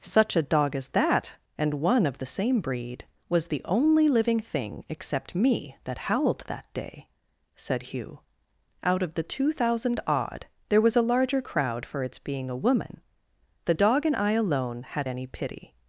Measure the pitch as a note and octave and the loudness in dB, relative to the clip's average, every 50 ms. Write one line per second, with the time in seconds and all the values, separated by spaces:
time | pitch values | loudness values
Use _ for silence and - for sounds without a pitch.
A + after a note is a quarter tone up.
0 | - - - A3 G#3+ - - E3+ D3 - E3+ D3+ D3 C#3+ C3 C3+ C3+ - - F#3+ | -10 2 2 2 2 4 2 0 0 2 2 2 2 2 -2 -6 -8 -2 0 0
1 | C4+ F4 A3 C#3+ - - - _ _ _ _ - D3+ D3+ D3 C#3 D3 F3+ B3 B3+ | 2 4 2 0 0 -4 -16 _ _ _ _ -2 -2 0 0 0 0 2 4 4
2 | F#3 C#3+ C3 - C3 - - - G3 B3 C4 A3 - C#3+ B2+ B2 A#2+ A#2+ B2 - | 2 2 0 -4 -8 -6 -4 -4 -2 0 0 0 0 -2 -4 -4 -6 -8 -10 -12
3 | - _ _ _ _ _ F3 E3+ - - D#3 - - - F#3 A#3 C#4+ D#4 D#4 D#4 | -14 _ _ _ _ _ 0 0 2 0 -4 -4 0 0 0 2 4 4 4 6
4 | D#4 D4+ C4 A3+ A3 A#3 A#3 A3+ A3 - - C#3+ A2+ G2+ - - - - - - | 4 4 4 4 2 2 0 0 -2 -2 -4 -2 -2 -4 -8 -10 -8 -10 -10 -8
5 | - - - C3 - - - F3 A3 C4+ A3+ A#2+ - C3 - _ _ - B2+ - | -4 -4 -4 -4 -4 -4 -2 0 2 2 2 0 -2 -10 -16 _ _ -8 -8 -6
6 | - - G3+ B3+ D#4 A3+ D3 - - - - - - _ _ - - - - - | -2 -2 0 2 2 0 0 -2 -4 -8 -8 -8 -8 _ _ -8 -8 -8 -12 -16
7 | - _ _ _ _ _ _ _ _ _ _ - - - C#3 B2 B2+ - - B2+ | -20 _ _ _ _ _ _ _ _ _ _ -14 -4 -4 -4 -4 -4 -6 -8 -8
8 | A2+ - - - _ _ _ _ _ _ _ _ _ _ _ _ - F3+ F#3 F#3 | -8 -8 -12 -18 _ _ _ _ _ _ _ _ _ _ _ _ -2 0 0 0
9 | F#3 D#3 - E3+ D#3+ - - - C4+ D4 D4+ - A#3+ A#3 A#3 A3+ - B3 A#3+ - | -2 -2 -2 -4 -4 -4 -2 -2 0 -2 0 0 0 0 0 0 0 -2 -2 -2
10 | - - D3 C3+ A#2+ - G#1+ - - _ _ _ _ _ G#3 G#3+ G#3+ A3+ A3 B3 | -2 0 0 0 0 -4 -8 -12 -14 _ _ _ _ _ 4 6 6 6 4 4
11 | A#3 A#3 A#3+ B3+ C4 B3+ C#4 C4+ C4 - - E3 C#3 B2 A#2 A#2+ B2 - - C#3 | 2 4 2 2 2 2 0 -2 -2 -2 -2 0 0 0 -2 -4 -6 -6 -4 -4
12 | C3 B2+ - - _ - C#3 C3+ C3 B2+ B2+ B2+ D#3 A#3+ C4+ G3+ - - - - | -4 -4 -6 -8 _ -6 -4 -4 -4 -4 -4 0 2 4 4 4 0 -4 -12 -16
13 | _ _ _ _ _ _ _ _ _ _ _ _ _ - E3 D#3+ G3+ G#3+ B3 D4 | _ _ _ _ _ _ _ _ _ _ _ _ _ 0 2 4 4 4 4 4
14 | C#4 D#4 C4 - G#3 G#3 G#3+ A3+ A3 F#3 D3 C3+ B2+ B2 A#2+ A#2+ B2 - - D3+ | 2 2 0 2 0 0 2 0 2 2 0 0 0 -2 -4 -8 -10 -6 -6 -4
15 | C#3 C3+ B2 B2+ C3 B2+ - - D#3 - - - - - _ _ _ | -4 -4 -4 -6 -8 -10 -8 -8 -6 -6 -6 -10 -14 -20 _ _ _